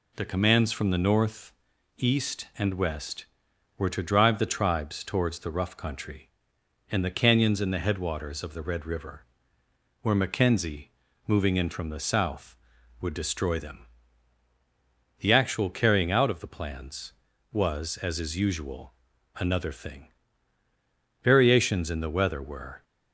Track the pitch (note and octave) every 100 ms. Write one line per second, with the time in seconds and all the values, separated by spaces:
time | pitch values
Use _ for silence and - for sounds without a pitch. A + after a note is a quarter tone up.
0 | _ - G2+ F#2 G#2+ A#2 A2 - G2 F2+
1 | F#2+ G#2+ A2 - - _ _ _ _ -
2 | B2 C3+ - - - - G#2 F#2 F2 D2+
3 | - - - _ _ _ _ _ F#2+ -
4 | E2+ G2+ A2+ G#2+ A2+ - G2 D#2+ D2+ -
5 | - G2 E2+ D#2+ E2+ D#2+ F2+ - D#2+ C2+
6 | - C#2+ - _ _ _ _ _ _ G2+
7 | F2+ - A#2 A2+ A2 G2+ G2 F#2 F#2 F#2+
8 | F2 D#2 D2 D2+ D#2 D#2+ D2+ E2+ D#2+ E2
9 | - - _ _ _ _ _ _ _ _
10 | A2+ G#2 F#2 - B2 A2 E2 D2 - _
11 | _ _ - G#2 F#2+ F#2 E2+ - D#2+ D2+
12 | - A2+ E2+ C#2 - _ _ _ _ -
13 | F2+ D2+ - - F#2 E2 D2 C#2+ - _
14 | _ _ _ _ _ _ _ _ _ _
15 | _ _ G2 B2 B2 - F#2+ - A2+ G2+
16 | E2+ G#2 C3 F2 D#2 - D2+ C2+ C2 -
17 | - _ _ _ _ A2 F2+ D2+ E2 -
18 | F2+ E2 D#2+ E2 G2+ E2+ C#2 C2 - _
19 | _ _ _ - F2+ F#2 E2+ - - C#2+
20 | C#2+ _ _ _ _ _ _ _ _ _
21 | _ _ B2 C3+ B2 B2 - F#2+ E2 D#2+
22 | D#2+ E2+ F#2+ D2 C#2 C#2 B1+ C2 _ _
23 | _